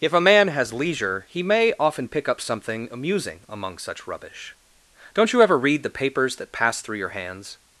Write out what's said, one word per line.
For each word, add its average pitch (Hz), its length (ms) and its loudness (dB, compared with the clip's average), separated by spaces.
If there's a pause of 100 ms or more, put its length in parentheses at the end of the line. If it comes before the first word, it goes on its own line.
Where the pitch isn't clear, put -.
If 156 120 0
a 175 80 6
man 202 260 8
has 139 260 -2
leisure, 117 560 -4
he 175 140 -6
may 220 360 2
often 143 280 0
pick 147 200 -4
up 127 140 -2
something 113 500 -6
amusing 123 560 -6
among 98 300 -10
such - 300 -12
rubbish. - 480 -14 (580)
Don't 220 180 2
you 240 120 8
ever 185 160 6
read 139 240 2
the - 80 -4
papers 135 460 -2
that - 140 -14
pass 113 300 0
through 107 160 -8
your 92 180 -6
hands?" 95 440 -10 (200)